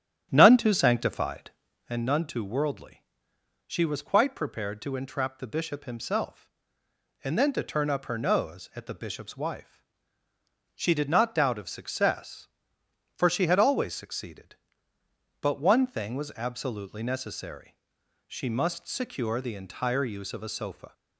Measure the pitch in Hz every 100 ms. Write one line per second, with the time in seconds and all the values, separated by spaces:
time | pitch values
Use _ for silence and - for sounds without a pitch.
0 | _ _ _ 135 190 247 220 196 127 120
1 | 110 - 71 71 - _ _ _ _ 120
2 | 117 151 156 123 98 120 151 101 73 -
3 | _ _ _ _ _ _ _ - 165 147
4 | - 202 269 - 143 - 101 107 143 131
5 | 131 - 131 - 117 117 - 143 - 117
6 | - 214 - - _ _ _ _ _ _
7 | _ _ 135 170 285 - - 151 147 139
8 | - 113 143 202 82 87 - - - 95
9 | 110 - 107 131 156 107 - _ _ _
10 | _ _ _ _ _ _ _ - - 151
11 | 139 170 233 160 139 107 95 - - -
12 | 196 - - - - _ _ _ _ _
13 | _ - 175 - 165 185 240 240 98 -
14 | - - 87 78 - - _ _ _ _
15 | _ _ _ _ 147 123 156 240 254 -
16 | 104 127 147 - 120 123 131 107 98 107
17 | 117 131 110 - 92 71 - _ _ _
18 | _ _ _ - 127 117 165 - - -
19 | 247 - 113 113 127 104 95 - 127 131
20 | 131 101 98 104 107 - 104 - - _
21 | _